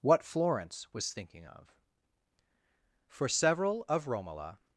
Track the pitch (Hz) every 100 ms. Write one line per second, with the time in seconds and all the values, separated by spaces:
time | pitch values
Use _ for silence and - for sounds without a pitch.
0 | 139 160 - 165 170 123 85 - - 110
1 | - - 92 85 82 - - _ _ _
2 | _ _ _ _ _ _ _ _ _ _
3 | _ - 135 - 160 165 196 220 - 156
4 | 147 110 90 78 76 98 _